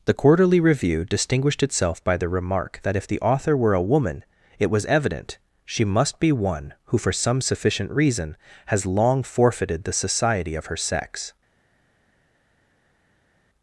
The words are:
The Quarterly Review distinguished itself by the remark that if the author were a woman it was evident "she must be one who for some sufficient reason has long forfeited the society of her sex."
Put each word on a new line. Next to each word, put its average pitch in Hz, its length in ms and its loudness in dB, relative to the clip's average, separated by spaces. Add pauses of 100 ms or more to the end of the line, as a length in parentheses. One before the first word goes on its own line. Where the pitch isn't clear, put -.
The 104 100 2
Quarterly 180 440 6
Review 95 460 2
distinguished 131 560 0
itself 92 420 -2
by 90 140 2
the 85 120 -2
remark 90 520 -4
that 98 140 -4
if 98 100 -2
the - 140 -4
author 139 360 0
were 113 200 2
a 90 60 2
woman 104 420 0 (340)
it 95 140 0
was 104 140 0
evident 110 520 -2 (260)
"she - 220 -2
must 104 340 0
be 165 120 2
one 90 420 -2 (120)
who - 120 -2
for 98 160 0
some 123 260 0
sufficient - 520 -2
reason 113 440 -2 (300)
has 98 220 -2
long 113 340 2
forfeited 113 600 0
the 90 100 -6
society 95 640 -2
of 78 100 -8
her 80 120 -8
sex." - 580 -6 (2250)